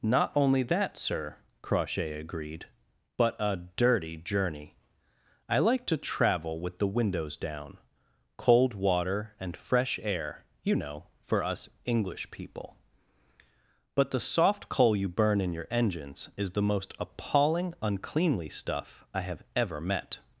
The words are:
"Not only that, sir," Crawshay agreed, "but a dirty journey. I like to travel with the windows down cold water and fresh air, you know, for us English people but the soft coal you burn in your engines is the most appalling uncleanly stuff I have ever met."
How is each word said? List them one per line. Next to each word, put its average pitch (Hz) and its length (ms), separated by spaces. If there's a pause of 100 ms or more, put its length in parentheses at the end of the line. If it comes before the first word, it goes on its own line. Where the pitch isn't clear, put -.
"Not 127 320
only 135 280
that, 123 340
sir," 76 400 (240)
Crawshay 85 520
agreed, 78 520 (520)
"but 117 200
a 104 180
dirty 90 640
journey. 82 580 (720)
I 117 120
like 233 260
to - 220
travel 82 520
with 87 200
the 101 80
windows 98 500
down 73 400 (580)
cold 123 380
water 95 680
and 92 160
fresh - 440
air, 82 440 (200)
you 202 120
know, 73 300 (160)
for 101 220
us 90 260 (160)
English 113 460
people - 480 (1120)
but 135 160
the 127 100
soft - 500
coal 117 260
you 98 120
burn 104 320
in 90 140
your 82 160
engines 87 680
is 98 180
the 104 100
most 104 340
appalling 160 840
uncleanly 104 680
stuff - 640
I 95 80
have 90 220 (120)
ever 95 240
met." 90 380 (220)